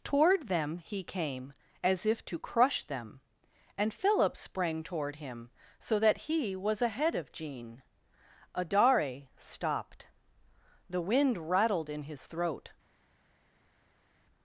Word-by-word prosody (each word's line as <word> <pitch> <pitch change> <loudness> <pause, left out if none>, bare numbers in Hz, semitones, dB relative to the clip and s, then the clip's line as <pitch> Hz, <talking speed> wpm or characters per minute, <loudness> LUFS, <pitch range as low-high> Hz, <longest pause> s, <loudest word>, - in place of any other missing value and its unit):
Toward 310 +1 +4
them 165 -3 -1
he 195 +3 -6
came, 140 -7 -5 0.3
as 185 +1 +2
if 220 +1 +1
to 170 - -4
crush 250 +3 +3
them, 130 -3 -8 0.6
and 210 +1 +1
Philip 410 +2 +3
sprang 165 -4 -3
toward 150 -4 -4
him, 120 -5 -10 0.3
so 215 -2 0
that 220 +6 +3
he 290 -12 0
was 210 +3 -1
ahead 245 +8 +1
of 155 - -4
Jean. 125 -5 -9 0.7
Adare 180 - +3
stopped. - - -5 0.8
The 180 0 -1
wind 220 - +2
rattled 185 -4 +3
in 150 0 -5
his 145 -2 -10
throat. 170 -2 -4
180 Hz, 120 wpm, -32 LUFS, 150-220 Hz, 0.8 s, Toward